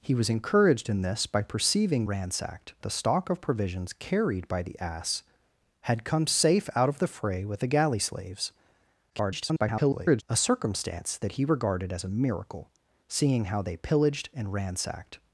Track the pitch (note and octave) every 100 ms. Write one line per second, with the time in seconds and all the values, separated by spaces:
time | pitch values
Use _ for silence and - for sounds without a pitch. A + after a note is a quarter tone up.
0 | - B2+ G#2+ A2+ - G#3 G3+ A#2+ - G2+
1 | F#2 G#2 - G#2 G#2 A2 - G3+ G#3+ C3+
2 | G#2 G2 F#2 - - E2+ - - F#2+ -
3 | A2 D#3+ - F3 - A2+ G2 F#2 F2+ -
4 | - G3 G#3+ F#2+ F2 F2+ E2 - F2 E2
5 | - - _ _ _ _ _ _ - A2+
6 | - D#3+ D#3 - D#3+ G3 - A#2+ C3 C#3+
7 | - - G#2+ F#2 G2+ G2+ B2+ D3 D#3 A2
8 | - - F#2 F#2+ - _ _ _ _ _
9 | _ - G#2 F#2 - D#3+ G#2+ A2+ C#3+ -
10 | C3 B2 - A#2+ - B3+ A2+ G2 - F2
11 | E2+ - G2+ - C#3 C#3+ G#2 F#2 F#2 F2+
12 | F#2 G#2 C3+ F2+ - - - _ _ _
13 | _ - C#3+ B2+ F#2+ G#2 F2+ E2+ - D3+
14 | D3 C#3+ - C3 G#2 G2+ F#2+ F#2 - E2+
15 | - - _